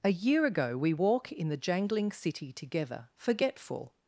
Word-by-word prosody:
A 195 - +5
year 270 - +4
ago 140 - 0
we 160 +4 +2
walk 205 +10 +2
in 165 -2 -4
the 150 - -1
jangling 205 +7 0
city 150 -6 -5
Together.... 145 -5 -5
forgetful. 255 +3 -2
175 Hz, 160 wpm, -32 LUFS, 150-215 Hz, -, A